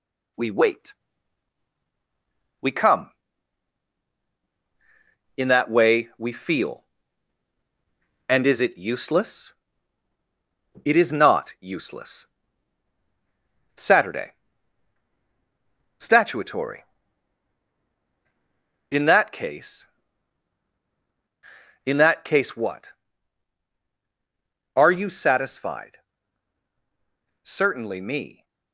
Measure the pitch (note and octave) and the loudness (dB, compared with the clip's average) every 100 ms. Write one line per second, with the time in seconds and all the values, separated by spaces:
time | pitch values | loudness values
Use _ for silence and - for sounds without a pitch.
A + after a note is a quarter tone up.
0 | _ _ _ - A#2 G2+ A#2 - - _ | _ _ _ -8 -6 2 0 0 -18 _
1 | _ _ _ _ _ _ _ _ _ _ | _ _ _ _ _ _ _ _ _ _
2 | _ _ _ _ _ _ C3+ - A3 A#2 | _ _ _ _ _ _ -6 2 2 2
3 | F#3 _ _ _ _ _ _ _ _ _ | -2 _ _ _ _ _ _ _ _ _
4 | _ _ _ _ _ _ _ _ _ _ | _ _ _ _ _ _ _ _ _ _
5 | _ _ _ - C3 B2+ A2+ A#2 A2+ A#2 | _ _ _ -6 2 2 4 4 4 4
6 | A2+ _ A#2 A#2 - D3+ D#2+ - _ _ | -2 _ -10 -8 -4 -2 -2 -6 _ _
7 | _ _ _ _ _ _ _ _ _ _ | _ _ _ _ _ _ _ _ _ _
8 | _ _ - C3 C3+ A#2+ B2 - G2 B2 | _ _ -2 2 2 2 -2 -4 -6 -4
9 | - E3 A3+ - - _ _ _ _ _ | -2 -2 -2 -10 -12 _ _ _ _ _
10 | _ _ _ _ _ _ _ - D3 D#3+ | _ _ _ _ _ _ _ -8 0 2
11 | D#3+ D3 D3+ E2+ - - F#2 F2+ - A#1+ | 2 4 4 4 -2 -18 -12 -10 -10 -12
12 | - - - _ _ _ _ _ _ _ | -14 -16 -16 _ _ _ _ _ _ _
13 | _ _ _ _ _ _ _ - - F#3 | _ _ _ _ _ _ _ -10 2 2
14 | G2+ D2+ G1+ _ _ _ _ _ _ _ | 2 -8 -12 _ _ _ _ _ _ _
15 | _ _ _ _ _ _ _ _ _ _ | _ _ _ _ _ _ _ _ _ _
16 | - A3+ G#3 A2+ F#2 G2 B1 G1+ _ _ | 2 4 4 -6 -6 -6 -8 -10 _ _
17 | _ _ _ _ _ _ _ _ _ _ | _ _ _ _ _ _ _ _ _ _
18 | _ _ _ _ _ _ _ _ _ C#3+ | _ _ _ _ _ _ _ _ _ 0
19 | D3 G3 - - E2 D2 - - - _ | 4 4 2 -8 -10 -10 -12 -14 -16 _
20 | _ _ _ _ _ _ _ _ _ _ | _ _ _ _ _ _ _ _ _ _
21 | _ _ _ _ - - - _ - C#3+ | _ _ _ _ -20 -20 -20 _ -4 2
22 | D#3 - - D3+ B2 - A2 B1+ - _ | 2 2 0 0 0 -4 -6 -6 -20 _
23 | _ _ _ _ _ _ _ _ _ _ | _ _ _ _ _ _ _ _ _ _
24 | _ _ _ _ _ _ _ - D#3+ F3+ | _ _ _ _ _ _ _ 4 4 4
25 | G3 - D#3 B2+ C3 - F#2+ B1 G#1 _ | -4 -2 0 0 -2 -8 -10 -10 -14 _
26 | _ _ _ _ _ _ _ _ _ _ | _ _ _ _ _ _ _ _ _ _
27 | _ _ _ _ - - G3 C3 A2 F#2 | _ _ _ _ -10 -2 -2 -2 -8 -8
28 | G2 C#3+ D2+ - _ _ _ | -6 -8 -8 -18 _ _ _